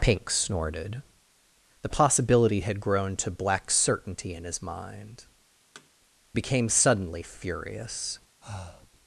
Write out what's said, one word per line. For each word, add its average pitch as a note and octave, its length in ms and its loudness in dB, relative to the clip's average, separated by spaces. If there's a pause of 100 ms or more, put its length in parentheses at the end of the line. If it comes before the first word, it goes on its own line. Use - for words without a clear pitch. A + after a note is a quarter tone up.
Pink - 300 2
snorted. E2+ 720 -4 (760)
The - 80 -6
possibility A#2+ 720 4
had G2+ 180 -4
grown G2 380 0
to - 120 -4
black F#2+ 400 0
certainty - 640 0
in E2+ 120 -12
his F2 160 -8
mind. G2 640 -12 (1080)
Became A#2 380 0
suddenly F#2 520 4
furious. - 960 -8 (880)